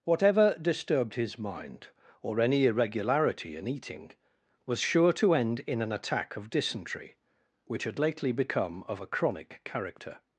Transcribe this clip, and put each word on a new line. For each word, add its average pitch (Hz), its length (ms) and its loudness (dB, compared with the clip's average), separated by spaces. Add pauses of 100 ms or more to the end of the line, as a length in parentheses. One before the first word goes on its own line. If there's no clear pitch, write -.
Whatever 196 560 6
disturbed 147 540 0
his 117 240 -4
mind, 80 520 -10 (340)
or 110 160 -2
any 131 260 4
irregularity 113 880 2
in 87 120 -8
eating, - 440 -8 (540)
was 123 140 -2
sure 170 340 4
to 175 220 4
end 120 260 2
in 120 200 -2
an 110 100 -2
attack - 460 -4
of 104 120 -10
dysentery, - 680 -6 (500)
which 113 180 -6
had 110 140 -6
lately 147 340 0
become 98 560 -2
of 98 120 -6
a 95 60 -10
chronic 95 580 -4
character. - 560 -8 (180)